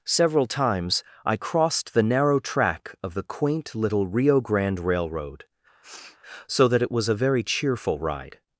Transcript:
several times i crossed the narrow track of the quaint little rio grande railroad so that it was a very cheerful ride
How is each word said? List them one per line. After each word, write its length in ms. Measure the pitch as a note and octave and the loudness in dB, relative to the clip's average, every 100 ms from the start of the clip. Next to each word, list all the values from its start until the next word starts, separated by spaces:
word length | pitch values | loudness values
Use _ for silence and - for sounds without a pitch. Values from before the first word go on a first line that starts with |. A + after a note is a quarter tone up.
several 420 | - - E3+ D#3 B2 | -4 0 2 2 0
times 560 | C#3+ C3 F#2+ F2 - - - | 0 0 2 -2 -4 -6 -6
i 120 | - A2 | -4 -2
crossed 560 | - E3+ D#3+ - - | -2 0 2 0 0
the 100 | A#2 | 2
narrow 360 | A2 B2+ C#3+ C#3 | 2 2 2 2
track 560 | - C#3 G2+ D#2+ - - | 0 0 0 0 -12 -10
of 100 | F#2+ | -6
the 80 | F#2 | -6
quaint 540 | - - D3 D#3+ - | -8 -4 -2 -2 -6
little 320 | A2+ A2 G#2 F#2+ | -4 0 0 0
rio 340 | G#2+ C#3 C#3 | 2 4 4
grande 380 | A2+ G#2 G2 F#2 | 4 0 2 0
railroad 680 | F2+ F2+ E2+ D#2+ C#2+ D2 - _ _ _ - - - _ - - - | 0 0 0 -4 -8 -12 -20 _ _ _ -20 -20 -20 _ -20 -20 -8
so 220 | - B2+ | 2 4
that 120 | A#2+ | 4
it 100 | B2 | 2
was 180 | A#2 G#2+ | 0 0
a 60 | G#2 | 0
very 280 | C3 C3 | 2 0
cheerful 560 | A2 - C#3+ A#2+ - D2+ | -2 -2 -2 -2 -4 -2
ride 400 | D#2 C#2 C2+ - _ | -4 -4 -10 -20 _